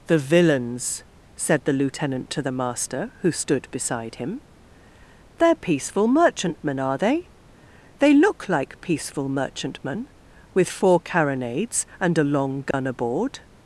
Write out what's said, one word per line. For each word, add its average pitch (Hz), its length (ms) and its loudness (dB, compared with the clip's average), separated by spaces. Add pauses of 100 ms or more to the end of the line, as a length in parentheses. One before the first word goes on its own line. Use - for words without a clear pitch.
"The 165 100 4
villains!" 139 840 2 (320)
said - 300 -2
the 147 80 2
lieutenant 135 580 -2
to 151 100 -4
the 135 100 -4
master, 127 680 -6
who 175 120 0
stood - 380 -2
beside 117 460 -6
him. 175 260 -8 (960)
"They're 330 160 4
peaceful 196 540 0
merchantmen, 185 720 2
are 135 180 0
they! 269 320 0 (720)
They 285 140 6
look 330 360 4
like 143 320 -2
peaceful 143 480 -4
merchantmen, 139 800 -6 (460)
with 180 140 4
four 185 320 4
carronades 139 840 -2 (140)
and 175 180 2
a 160 60 2
long 139 400 -2
gun 131 240 -2
aboard!" 131 540 -4 (240)